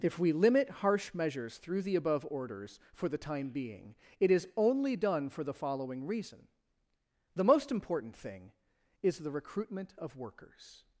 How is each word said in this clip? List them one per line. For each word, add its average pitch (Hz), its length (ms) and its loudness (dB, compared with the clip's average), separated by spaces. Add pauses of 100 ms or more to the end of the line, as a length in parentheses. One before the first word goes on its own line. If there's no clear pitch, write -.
If 170 140 0
we 170 160 4
limit 240 360 6
harsh 202 440 0
measures 139 440 -4
through 185 260 -4
the 190 120 0
above 151 340 2
orders 117 500 -8 (140)
for - 140 -4
the 151 100 -2
time 143 340 -6
being, 110 440 -8 (240)
it 185 120 6
is 185 160 4 (100)
only 262 380 2
done 170 340 0
for 156 140 -2
the 147 100 2
following 135 520 -4
reason.... 170 420 -6 (880)
The 185 80 0
most 269 280 6
important 151 440 -4
thing 98 360 -14 (500)
is 180 180 2
the 151 120 -6
recruitment 190 680 -6
of - 180 -10
workers." - 680 -16 (160)